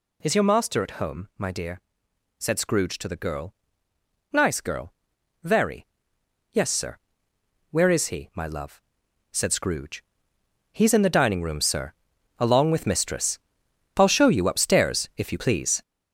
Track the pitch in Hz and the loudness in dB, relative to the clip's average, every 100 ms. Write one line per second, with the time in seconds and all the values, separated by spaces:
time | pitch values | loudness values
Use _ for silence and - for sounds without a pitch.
0 | _ _ 156 202 202 214 - 120 92 - | _ _ 0 2 4 2 0 -4 -4 -6
1 | 85 71 95 - 98 90 85 90 _ _ | -6 -6 -14 -8 -6 -6 -8 -10 _ _
2 | _ _ _ _ - 107 - 107 90 - | _ _ _ _ -4 -4 0 0 0 -4
3 | 92 87 95 73 85 _ _ _ _ _ | -8 -6 -6 -6 -8 _ _ _ _ _
4 | _ _ _ 294 294 - - 67 71 _ | _ _ _ 0 0 -2 -6 -8 -8 _
5 | _ _ _ _ 165 208 98 64 _ _ | _ _ _ _ 0 0 0 -6 _ _
6 | _ _ _ _ _ 226 160 - - - | _ _ _ _ _ -2 0 -2 -6 -14
7 | _ _ _ _ _ _ _ 151 180 170 | _ _ _ _ _ _ _ 2 4 2
8 | - 80 69 87 80 76 73 - _ _ | 0 -6 -10 -8 -6 -6 -10 -16 _ _
9 | _ _ _ - 92 - 98 78 69 - | _ _ _ -4 -2 -2 -2 -4 -8 -16
10 | _ _ _ _ _ _ _ - 220 220 | _ _ _ _ _ _ _ 0 4 4
11 | 196 170 123 90 82 76 - 78 67 _ | 4 4 2 0 -2 -2 -2 -2 -6 _
12 | _ _ _ _ 120 123 156 160 110 90 | _ _ _ _ 4 4 4 0 0 -2
13 | - 69 - - _ _ _ _ _ - | -2 -4 -6 -6 _ _ _ _ _ 4
14 | 196 - 285 131 90 - - 175 78 64 | 4 6 4 4 0 0 2 2 2 -2
15 | - - 101 87 - 87 64 - _ _ | -6 -8 -6 -2 0 0 -2 -4 _ _
16 | _ | _